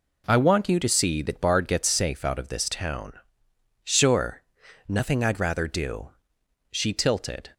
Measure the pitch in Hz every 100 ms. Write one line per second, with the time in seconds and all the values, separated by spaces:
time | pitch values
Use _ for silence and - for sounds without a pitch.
0 | _ _ - 120 147 202 202 180 123 -
1 | 95 78 76 80 90 90 87 87 - -
2 | 87 65 71 65 65 64 - - 85 67
3 | - - _ _ _ _ _ _ - -
4 | 139 117 60 - _ _ - - - 101
5 | - 131 117 98 87 85 80 87 69 55
6 | - _ _ _ _ _ _ - 107 101
7 | 143 107 - 64 -